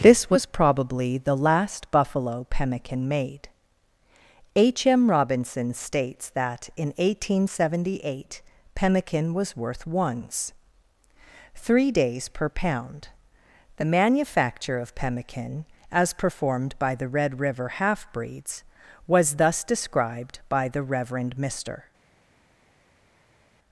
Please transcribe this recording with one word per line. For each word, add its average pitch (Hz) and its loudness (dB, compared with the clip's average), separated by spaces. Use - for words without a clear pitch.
This - 8
was - 2
probably 131 0
the 139 0
last 160 0
buffalo 127 0
pemmican 127 0
made. 139 -4
H 247 4
M 247 6
Robinson 123 0
states - -4
that 123 -6
in 147 -4
eighteen 196 0
seventy 175 -2
eight 139 -10
pemmican 180 0
was 196 -4
worth 120 -8
ones. 160 -4
Three 254 2
days 127 0
per 151 -2
pound. 143 -4
The 151 -4
manufacture 175 0
of 120 -10
pemmican, 123 -6
as 180 2
performed 135 -2
by 131 0
the 127 -6
Red 135 -2
River 127 -2
half 196 -2
breeds, 127 -10
was 160 2
thus 160 2
described 120 -4
by 131 0
the 139 -4
Reverend 127 -4
Mister. - -8